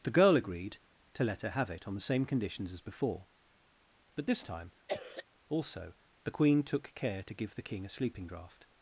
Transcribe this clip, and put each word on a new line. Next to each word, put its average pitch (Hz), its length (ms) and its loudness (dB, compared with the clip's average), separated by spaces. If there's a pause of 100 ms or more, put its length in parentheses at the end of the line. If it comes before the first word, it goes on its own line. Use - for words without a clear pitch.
The - 80 -2
girl 180 240 8
agreed 95 420 0 (360)
to - 100 0
let 104 180 0
her 104 100 -2
have 131 180 -2
it - 180 -8
on 101 60 -6
the 98 80 -4
same 131 240 2
conditions 104 480 -2
as 90 80 -12
before; 101 460 -4 (880)
but 151 100 -6
this 247 180 0
time, 87 300 -8 (760)
also, 90 440 -4 (300)
the - 80 -4
queen 147 320 6
took 139 320 -4
care 98 300 -2
to - 100 -12
give 104 220 -6
the - 80 -10
king 98 200 -6
a 98 60 -10
sleeping 113 380 -4
draught. 87 420 -14 (140)